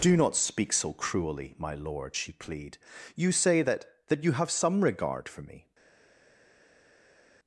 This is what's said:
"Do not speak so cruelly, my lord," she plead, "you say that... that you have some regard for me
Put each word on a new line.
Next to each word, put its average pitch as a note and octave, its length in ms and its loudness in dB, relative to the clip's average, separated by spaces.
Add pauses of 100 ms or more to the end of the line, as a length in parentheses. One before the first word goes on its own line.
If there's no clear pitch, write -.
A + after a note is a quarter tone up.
"Do F3+ 160 6
not D3 180 4
speak - 380 0
so - 200 0
cruelly, D2 640 -4
my D2+ 180 -4
lord," D2 420 -8
she - 160 -6
plead, D2 460 -12 (380)
"you F3+ 160 2
say F3 300 4
that... C3 240 0 (220)
that D3+ 160 0
you E3+ 80 4
have C#3+ 180 0
some F3+ 320 2
regard E2 480 -2
for - 120 -14
me C#2+ 280 -18 (1800)